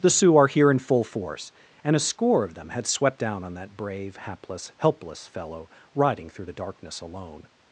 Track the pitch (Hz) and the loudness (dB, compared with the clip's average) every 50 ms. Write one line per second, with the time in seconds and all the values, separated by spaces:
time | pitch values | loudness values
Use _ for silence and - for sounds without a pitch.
0 | 185 180 - - 196 175 160 147 139 135 - 151 147 143 135 123 - - 135 123 | 4 4 4 6 6 8 8 8 6 6 6 6 6 6 6 4 2 2 2 2
1 | 110 - - 113 85 80 71 - - - _ _ - _ _ _ - 147 160 151 | 2 -2 -6 -8 -6 -6 -8 -10 -12 -18 _ _ -20 _ _ _ 0 0 0 2
2 | 147 - - - 233 240 240 147 104 90 - - - - - 120 117 - - - | 0 -2 -2 0 2 4 4 4 2 0 -6 -14 -14 -8 -8 -6 -4 -4 -2 0
3 | 139 135 135 - 123 110 104 95 90 90 87 90 95 101 101 101 104 101 95 98 | 0 0 0 0 -4 -4 -4 -6 -8 -10 -10 -12 -12 -14 -12 -10 -8 -8 -6 -8
4 | 98 98 98 - - 107 92 - - - 95 87 - - _ _ - 160 151 - | -8 -10 -12 -12 -12 -12 -12 -12 -12 -12 -12 -12 -12 -16 _ _ 0 0 0 0
5 | - 82 76 - - - - 95 82 78 80 80 80 _ - - - _ _ 143 | -12 -14 -14 -14 -16 -14 -12 -12 -10 -10 -12 -14 -14 _ -20 -20 -20 _ _ 0
6 | 143 143 113 90 82 80 - - 95 85 - - 92 95 92 _ - 80 - - | 0 2 0 -2 -8 -16 -14 -14 -14 -12 -10 -10 -10 -10 -10 _ -16 -16 -14 -14
7 | 87 82 85 95 92 85 76 76 78 _ _ _ _ _ | -14 -14 -12 -14 -14 -14 -16 -18 -20 _ _ _ _ _